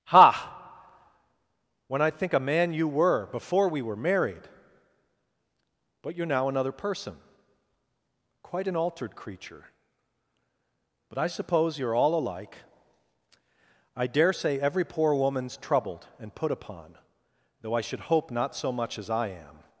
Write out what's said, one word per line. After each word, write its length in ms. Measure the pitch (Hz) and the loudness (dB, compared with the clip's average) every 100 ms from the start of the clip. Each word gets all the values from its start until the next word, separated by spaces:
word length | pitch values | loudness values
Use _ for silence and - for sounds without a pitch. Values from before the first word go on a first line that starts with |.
"Ha! 520 | - 175 151 - - - - - - - _ _ _ _ _ _ _ _ _ | 8 10 10 8 -8 -16 -20 -20 -20 -20 _ _ _ _ _ _ _ _ _
when 140 | 135 | 0
I 100 | 156 | 0
think 220 | - 180 | 0 0
a 60 | 143 | 0
man 340 | 131 156 175 | 2 0 0
you 140 | 160 160 | 0 0
were 400 | 143 180 131 95 | 2 2 2 -2
before 400 | 120 - 185 196 | -10 -2 0 2
we 120 | 151 | 0
were 140 | 117 | -4
married! 520 | 104 151 196 123 85 - - _ _ _ _ _ _ _ _ _ _ _ _ _ _ | -4 -2 0 -2 -4 -18 -20 _ _ _ _ _ _ _ _ _ _ _ _ _ _
But 140 | 139 | -10
you're 100 | 175 | -6
now 240 | 170 135 135 | 0 0 2
another 220 | 135 131 | 0 -2
person 460 | 135 202 185 - 80 _ _ _ _ _ _ _ _ _ _ _ _ | -4 -6 -6 -8 -14 _ _ _ _ _ _ _ _ _ _ _ _
quite 260 | - 180 196 | -8 -4 -2
an 80 | |
altered 400 | 170 170 - 117 | 0 -2 -4 -10
creature. 520 | - - 92 - 78 - _ _ _ _ _ _ _ _ _ _ _ _ _ _ | -10 -12 -12 -14 -18 -20 _ _ _ _ _ _ _ _ _ _ _ _ _ _
But 100 | - | -4
I 100 | 170 | -4
suppose 520 | - - 170 165 147 | -4 0 2 2 -2
you're 160 | 123 | -2
all 200 | 117 143 | 2 2
alike 420 | 165 117 90 104 - - _ _ _ _ _ _ _ _ _ _ _ _ | 2 -2 -6 -12 -18 -20 _ _ _ _ _ _ _ _ _ _ _ _
I 140 | - 123 | -6 -2
dare 240 | 143 170 | 2 2
say, 260 | - 160 139 | 2 -4 0
every 280 | 143 180 | -2 -2
poor 280 | 170 - 156 | -4 0 0
woman's 440 | 143 135 139 123 - | 2 0 -2 -6 -12
troubled 500 | - 139 107 85 - - | 0 0 0 -12 -16 -16
and 160 | 110 | -16
put 160 | - 156 | -6 -4
upon, 480 | 135 - 90 80 85 _ _ _ _ _ _ | -4 -8 -16 -18 -20 _ _ _ _ _ _
though 120 | 110 | -4
I 80 | 117 | -4
should 180 | 110 110 | -4 -10
hope 320 | - 160 151 | 0 -2 0
not 240 | 120 135 | -4 -4
so 160 | - 135 | -4 -6
much 260 | 123 117 - | -4 -6 -8
as 120 | 95 | -4
I 180 | 113 110 | -4 -4
am. 360 | 90 76 76 - _ | -8 -16 -20 -20 _